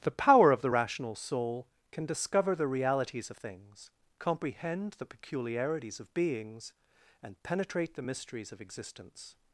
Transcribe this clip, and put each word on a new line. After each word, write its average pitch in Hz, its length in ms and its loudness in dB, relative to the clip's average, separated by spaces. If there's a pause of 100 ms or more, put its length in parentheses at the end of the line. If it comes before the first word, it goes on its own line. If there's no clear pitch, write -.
The 147 80 2
power 240 400 10
of 123 120 2
the 131 80 2
rational 120 480 0
soul 120 500 -4 (240)
can 160 140 -6
discover 185 500 2
the 156 140 0
realities 131 600 0
of 113 80 -14
things, 101 560 -14 (280)
comprehend 170 800 -4
the 123 80 -10
peculiarities 123 920 -4
of 107 140 -16
beings, 113 640 -2 (480)
and 104 200 -14
penetrate 175 520 -2
the 127 120 -8
mysteries 123 460 -8
of 98 100 -14
existence. - 760 -14 (160)